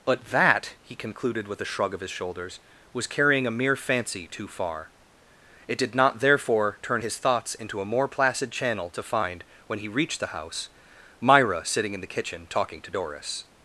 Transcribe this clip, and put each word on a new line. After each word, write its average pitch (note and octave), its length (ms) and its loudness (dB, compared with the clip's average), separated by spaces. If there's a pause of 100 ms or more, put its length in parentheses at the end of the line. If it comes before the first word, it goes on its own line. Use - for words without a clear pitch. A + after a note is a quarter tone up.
But B2 220 2
that, B2+ 560 4
he - 140 -14
concluded A2 520 -4
with G2+ 140 -6
a G2+ 40 -4
shrug G2 280 0
of F#2+ 60 -8
his F#2 120 -8
shoulders, F2+ 480 -8 (320)
was A#2+ 160 -4
carrying C#3+ 380 4
a A#2+ 60 0
mere C3 240 2
fancy A#2 520 -2
too G#2 200 -10
far. D#2+ 440 -6 (760)
It A#2+ 100 -4
did A#2 160 -2
not C3 260 4
therefore A#2 600 2
turn A#2 220 -2
his A2 180 -6
thoughts B2 360 0
into G#2 260 -8
a G2 40 -4
more A#2+ 220 0
placid C3 440 0
channel G#2 400 -2
to A2+ 120 -6
find, F2+ 400 -2 (240)
when G#2+ 120 -4
he G#2+ 100 -8
reached C#3 320 -2
the F#2+ 60 -2
house, - 420 -10 (500)
Myra A#2+ 460 6
sitting G#2+ 280 0
in F#2+ 80 -8
the F#2 60 -10
kitchen F2 420 -6
talking F#2+ 340 -2
to - 80 -14
Doris. D#2+ 580 -6 (180)